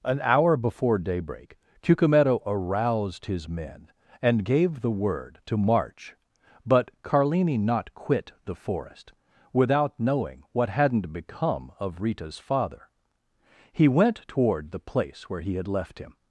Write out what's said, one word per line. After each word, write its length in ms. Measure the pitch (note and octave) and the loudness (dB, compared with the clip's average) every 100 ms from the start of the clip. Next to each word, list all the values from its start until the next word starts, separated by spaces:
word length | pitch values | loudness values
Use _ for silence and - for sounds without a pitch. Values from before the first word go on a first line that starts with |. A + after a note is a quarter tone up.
An 160 | B2+ C#3 | -2 -2
hour 360 | C3 C3 E3+ D3 | 2 4 4 2
before 400 | A2+ - B2 G#2 | 0 0 0 2
daybreak, 600 | E2+ F2+ D#2 B1 - - _ _ | 0 -4 -4 -12 -14 -20 _ _
Cucumetto 580 | - E3+ D#3+ D3+ C#3 A#2+ | 2 4 6 4 4 2
aroused 800 | G#2 G2+ F2+ G2 A#2+ A2+ G2+ - - | 0 -2 0 0 0 0 -4 -6 -6
his 200 | F#2 D#2+ | -6 -4
men, 440 | E2 D2+ B1 - _ _ - | -6 -8 -12 -20 _ _ -2
and 220 | B2 A#2 | 2 2
gave 380 | G2 C#3 F3+ C#3+ | 2 2 2 0
the 100 | A#2+ | -4
word 480 | G2+ G2+ D2+ B1+ - | 0 0 -2 -8 -18
to 120 | - A2 | -4 0
march. 580 | G2 E2+ B1 - - - _ _ _ _ | 2 2 0 -12 -20 -20 _ _ _ _
But 260 | - B2+ A#2+ _ | 2 2 2 _
Carlini 540 | - C#3+ C#3+ E3+ F3 B2 | 0 2 2 2 2 2
not 360 | G#2 A#2+ - | 0 -2 -4
quit 380 | - - B2 - _ | -14 -2 -2 -2 _
the 100 | - | -10
forest, 580 | F#2 - F2 C2 - - _ _ _ _ | -8 -6 -6 -6 -18 -20 _ _ _ _
without 460 | B2 B2 C#3+ D3 - | 2 4 2 0 -2
knowing 440 | A#2 C#3 D#2+ C2 - | 0 0 -4 -10 -8
what 160 | A#2+ A#2 | -4 -2
hadn't 440 | G2+ C#3+ A#2+ E2+ | 2 2 2 -2
become 580 | E2 - - D#3+ D#2 B1+ - | -10 -12 -4 -4 -4 -8 -8
of 220 | G2 E2+ | -8 -4
Rita's 380 | A2 A2 D#2+ - | -4 -4 -10 -14
father. 500 | - C3+ F#2+ - - _ _ _ _ _ _ _ _ | -4 -2 -2 -8 -20 _ _ _ _ _ _ _ _
He 160 | - D3+ | 2 4
went 400 | C3 A#3 A3 - | 6 2 0 -6
toward 440 | - A#2 D#2+ D2+ | 0 2 0 -6
the 80 | - | -12
place 500 | - C3 D2+ - - | -4 -4 -4 -10 -10
where 120 | F2+ | -6
he 140 | E2+ | -4
had 120 | F2+ F#2 | -4 -4
left 320 | G2 F2+ - | -4 -6 -14
him. 160 | D#2 _ _ | -18 _ _